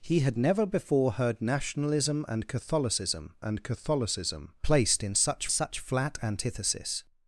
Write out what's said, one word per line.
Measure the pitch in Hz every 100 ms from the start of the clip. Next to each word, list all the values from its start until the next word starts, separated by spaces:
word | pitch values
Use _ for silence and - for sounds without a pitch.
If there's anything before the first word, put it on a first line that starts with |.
He | - 165
had | 139 113
never | 135 196
before | 208 190 - 139 131
heard | 113 123 113
Nationalism | 110 143 - - 147 151 147 147 147
and | 113 110
Catholicism | 120 - 156 123 - 92 82 78 -
and | 110 107
Catholicism | - 113 - 147 113 - 87 78 76 _
placed | - 151 110 -
in | 101
such | 101 - - -
such | - 156 -
flat | - 131 143 -
antithesis. | 110 101 123 - 101 - - - - _